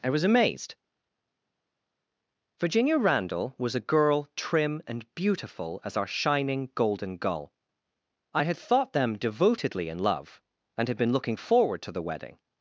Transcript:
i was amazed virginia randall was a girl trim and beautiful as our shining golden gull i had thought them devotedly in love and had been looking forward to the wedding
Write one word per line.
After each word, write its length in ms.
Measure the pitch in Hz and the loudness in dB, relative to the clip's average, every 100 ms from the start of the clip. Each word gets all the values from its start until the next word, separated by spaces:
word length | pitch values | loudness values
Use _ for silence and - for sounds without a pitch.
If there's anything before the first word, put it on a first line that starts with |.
i 60 | 127 | 0
was 140 | 147 | 2
amazed 520 | 180 240 170 67 - - _ _ _ _ _ _ _ _ _ _ _ _ _ _ _ _ _ _ | 4 4 4 0 -14 -18 _ _ _ _ _ _ _ _ _ _ _ _ _ _ _ _ _ _
virginia 380 | 170 220 269 311 | 0 2 2 2
randall 560 | 202 131 90 87 117 - | 2 2 0 -4 -4 -4
was 180 | 123 | -2
a 320 | 123 - 156 151 | -2 0 4 4
girl 220 | 147 143 - | 2 -2 -12
trim 460 | - 160 151 151 - | -2 0 0 -2 -6
and 180 | 117 - | -8 -8
beautiful 680 | - 196 190 104 - 82 87 | -2 0 0 -4 -8 -8 -6
as 140 | 104 107 | -4 -4
our 100 | 98 | -4
shining 640 | - 151 143 139 135 131 | -2 0 0 0 -4 -4
golden 420 | - 110 104 95 92 | 0 0 0 -4 -2
gull 340 | 101 82 73 _ _ _ _ _ _ _ _ | -2 -2 -6 _ _ _ _ _ _ _ _
i 100 | 151 | -2
had 140 | 160 170 | 0 -2
thought 360 | - 254 262 | 2 2 2
them 240 | 147 123 107 | 0 0 0
devotedly 720 | 117 107 196 233 - 95 82 | -4 2 2 2 -2 -4 -4
in 100 | 85 | 0
love 420 | 101 78 71 - _ _ _ - | 0 0 -6 -20 _ _ _ -4
and 100 | 117 | -2
had 100 | 117 | 0
been 160 | 120 | 2
looking 240 | 127 127 110 | 2 -2 -6
forward 440 | - 240 175 90 | 2 4 4 -2
to 80 | - | -6
the 120 | 90 | -6
wedding 340 | 85 78 60 - _ _ | -4 -6 -10 -18 _ _